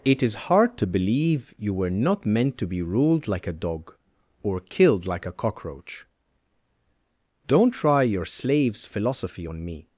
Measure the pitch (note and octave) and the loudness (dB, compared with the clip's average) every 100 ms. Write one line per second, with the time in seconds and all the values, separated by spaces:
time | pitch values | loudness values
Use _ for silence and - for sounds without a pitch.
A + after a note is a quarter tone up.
0 | C3+ C3+ A#2+ - - F#3 A#3+ - G2 F#2 | 2 2 2 -2 2 4 4 0 -2 0
1 | F#2+ B2+ E3 D3+ - - G#2 F#2+ F2+ F#2 | 2 2 2 -2 -4 -8 -4 -2 -2 0
2 | D3 G3+ A2 A2 C3+ - F2 F2+ E2+ G#2 | 0 0 0 0 0 -2 -6 -4 -2 2
3 | D3+ E3 A2 F#2 F#2 E2 F2 E2 - _ | 2 2 -2 -4 -6 -6 -6 -6 -10 _
4 | _ _ _ _ G#2 F#2 - - F#3 G2+ | _ _ _ _ -4 -4 -6 4 4 4
5 | F2 F2 F#2 - A2 - E2 D2 - - | -2 -6 -6 -4 -4 -4 -12 -14 -16 -20
6 | - _ _ _ _ _ _ _ _ _ | -20 _ _ _ _ _ _ _ _ _
7 | _ _ _ _ - D3 B3 - D3+ C#3+ | _ _ _ _ 2 4 4 2 2 4
8 | B2+ F#2+ E2+ - B2+ D3 B2+ G#2 - G#2 | 2 0 -2 -4 0 2 2 -2 -8 -4
9 | A2 C3+ - - E2 D#2+ E2+ D#2+ - | -2 -2 -6 -8 -8 -8 -8 -10 -14